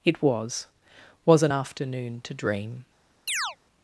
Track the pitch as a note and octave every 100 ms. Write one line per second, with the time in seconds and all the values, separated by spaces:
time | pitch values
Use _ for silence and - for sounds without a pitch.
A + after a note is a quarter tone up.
0 | F3 E3 D3 A2+ A2+ - - _ _ -
1 | - _ - D#3+ D3+ C#3 C3+ - C3+ B2+
2 | A#2+ A#2+ - C#3 G#2+ G2+ G#2+ B2 B2+ _
3 | _ _ - - - - _ _